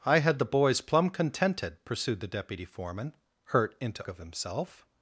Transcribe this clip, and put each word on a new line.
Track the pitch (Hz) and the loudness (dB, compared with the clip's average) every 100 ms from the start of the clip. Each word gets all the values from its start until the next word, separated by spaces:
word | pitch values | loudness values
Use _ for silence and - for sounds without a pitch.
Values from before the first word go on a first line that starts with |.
"I | 135 160 | 4 4
had | 151 139 | 4 2
the | |
boys | 123 139 139 127 | 2 4 4 2
plumb | - 156 185 | 2 2 2
contented," | - 160 - 190 185 85 80 | 0 -2 0 0 0 -6 -10
pursued | - 117 - 107 | -8 -6 -4 -4
the | 98 | -4
deputy | 104 - 92 | -8 -8 -10
foreman, | 90 - 90 92 139 _ _ _ | -10 -10 -8 -8 -10 _ _ _
hurt | - 127 107 _ | 0 2 2 _
into | 123 - - | -8 -8 -12
of | 92 | -12
himself. | 82 80 90 104 185 - _ _ | -14 -10 -8 -6 -8 -12 _ _